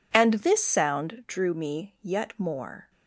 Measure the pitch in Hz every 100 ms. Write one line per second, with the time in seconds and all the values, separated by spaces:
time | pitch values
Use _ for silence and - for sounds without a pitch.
0 | _ 226 233 214 339 415 - 196 147 143
1 | 160 226 240 - 185 165 151 147 202 _
2 | 185 196 - - 180 139 87 - - _